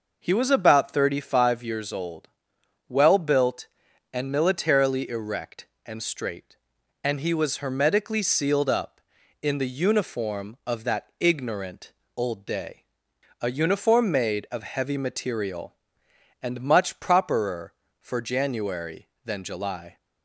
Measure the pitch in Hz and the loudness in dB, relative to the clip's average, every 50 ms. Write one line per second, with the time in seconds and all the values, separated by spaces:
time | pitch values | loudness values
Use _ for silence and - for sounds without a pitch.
0 | _ _ _ _ _ - 185 220 262 254 277 220 170 175 147 143 135 - - 147 | _ _ _ _ _ 0 0 2 4 2 2 6 8 8 8 8 6 2 2 2
1 | 139 139 139 143 - - - 127 123 123 123 117 120 113 113 110 107 101 107 98 | 2 4 2 0 -4 0 2 4 4 4 2 0 -4 -6 -6 -6 -6 -6 -6 -6
2 | 92 87 82 80 - _ _ _ _ _ _ _ _ _ _ _ _ _ 127 131 | -6 -6 -8 -12 -18 _ _ _ _ _ _ _ _ _ _ _ _ _ 2 6
3 | 143 156 190 196 165 147 147 131 127 123 127 - - _ _ _ _ _ _ _ | 6 6 6 4 2 2 4 4 4 2 0 -6 -20 _ _ _ _ _ _ _
4 | _ _ - 127 131 135 139 143 160 180 190 - - 165 143 135 135 135 135 131 | _ _ -6 -6 -4 -2 0 2 2 2 0 0 2 2 4 4 4 2 0 -2
5 | 135 - 120 113 107 104 104 90 80 _ - - - _ _ _ _ - 110 110 | -2 -4 -6 -6 -4 -4 -6 -6 -6 _ -16 -20 -20 _ _ _ _ -12 -10 -10
6 | - - - - 113 98 87 92 _ _ - _ _ _ _ _ _ _ _ _ | -8 -10 -8 -6 -6 -6 -6 -8 _ _ -20 _ _ _ _ _ _ _ _ _
7 | - 143 147 139 143 170 170 156 156 143 - - 143 135 131 135 143 156 185 214 | -4 -4 -4 -2 -2 -2 0 0 0 -2 -2 -6 -6 -6 -2 2 2 2 2 0
8 | 208 - 220 220 196 - - - 147 143 143 143 147 135 120 101 87 - _ _ | -2 -2 -4 -4 -2 -2 -2 0 0 2 2 2 2 2 0 0 -2 -6 _ _
9 | _ _ _ _ _ _ _ _ - 147 143 143 135 131 123 131 165 202 220 214 | _ _ _ _ _ _ _ _ -4 -2 -2 -2 -4 -4 -2 0 0 2 2 2
10 | 185 - - 123 113 107 104 101 98 104 120 _ _ 123 120 110 110 123 110 104 | 0 -2 -6 -4 -4 -2 -2 -4 -6 -8 -12 _ _ -6 -6 -2 0 -2 -2 -2
11 | _ _ _ _ 170 175 170 143 127 117 107 101 95 92 90 - - - _ _ | _ _ _ _ 0 0 0 0 -4 -6 -6 -6 -6 -8 -10 -14 -20 -20 _ _
12 | _ _ _ - 120 123 113 101 101 - 110 98 87 85 - _ _ _ _ _ | _ _ _ -4 -4 -4 -4 -6 _ -6 -6 -6 -6 -8 -12 _ _ _ _ _
13 | _ _ _ _ _ _ _ _ - 123 131 135 156 165 196 190 - 226 226 240 | _ _ _ _ _ _ _ _ -4 -4 -2 0 0 0 0 0 2 4 4 4
14 | 240 202 156 135 120 110 107 104 101 _ - 117 110 - - 135 131 135 143 139 | 4 2 2 2 2 0 -2 -2 -4 _ -10 -10 -8 -6 -6 -4 -4 -2 -4 -4
15 | 135 127 - - - 127 120 110 104 98 92 85 - - _ _ _ _ _ _ | -4 -4 -6 -6 -6 -4 -4 -2 -4 -4 -4 -8 -10 -12 _ _ _ _ _ _
16 | _ _ _ _ _ _ _ _ - 123 123 123 123 143 151 180 180 - - _ | _ _ _ _ _ _ _ _ -8 -8 -6 -6 2 4 4 4 4 2 -10 _
17 | - - 180 185 190 - 139 113 104 98 90 85 87 92 _ _ _ _ _ _ | 0 2 2 2 4 2 0 0 0 -2 -4 -6 -10 -14 _ _ _ _ _ _
18 | _ - 131 120 117 113 123 127 139 139 127 113 104 98 92 87 85 82 82 82 | _ -4 -4 -4 -4 -2 -2 -2 -2 -2 -2 -4 -4 -4 -4 -4 -6 -8 -10 -14
19 | - _ _ _ _ 113 104 98 92 95 95 90 101 101 95 87 85 85 - _ | -18 _ _ _ _ -8 -8 -8 -8 -10 -8 -6 -6 -6 -6 -8 -12 -16 -20 _
20 | _ _ _ _ | _ _ _ _